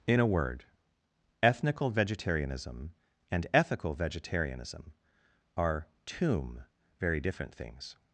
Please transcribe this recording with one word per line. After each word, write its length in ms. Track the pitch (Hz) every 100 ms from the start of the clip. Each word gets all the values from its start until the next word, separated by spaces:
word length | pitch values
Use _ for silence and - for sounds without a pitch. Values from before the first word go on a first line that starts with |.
| -
In 120 | 120
a 80 | 117
word, 380 | 90 65 60 - _ _ _ _ _ _ _
ethnical 480 | 117 123 151 147 139
vegetarianism 1000 | 110 101 107 98 82 69 65 67 60 78 - _ _ _
and 160 | 90 82
ethical 420 | 143 165 117 82
vegetarianism 1000 | 73 82 85 - 87 73 64 - - 80 - _ _ _ _ _ -
are 300 | 85 78 - _ -
tomb 580 | - 170 92 64 60 - _ _ _
very 200 | 90 78
different 340 | 92 - 71
things. 420 | - 58 62 - - _